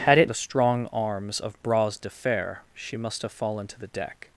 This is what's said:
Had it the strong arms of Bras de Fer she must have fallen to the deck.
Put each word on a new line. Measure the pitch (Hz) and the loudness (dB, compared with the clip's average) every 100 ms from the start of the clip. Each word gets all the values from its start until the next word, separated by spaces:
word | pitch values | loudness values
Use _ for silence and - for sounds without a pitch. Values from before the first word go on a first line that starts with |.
Had | - 147 | 8 6
it | |
the | - | 6
strong | 120 - 135 120 120 120 | 0 -2 2 4 2 -2
arms | 113 107 101 101 - | -2 -2 -4 -6 -6
of | 110 - | -6 -6
Bras | 117 113 107 - | 2 4 2 -2
de | 98 | -10
Fer | - 131 107 90 98 - | -4 0 0 -2 -8 -16
she | - - 113 | -16 -10 -6
must | 113 - | -6 -6
have | 110 | -8
fallen | - 110 107 104 | -4 -4 -4 -8
to | - | -12
the | 95 | -10
deck. | 101 85 - - | -8 -8 -10 -20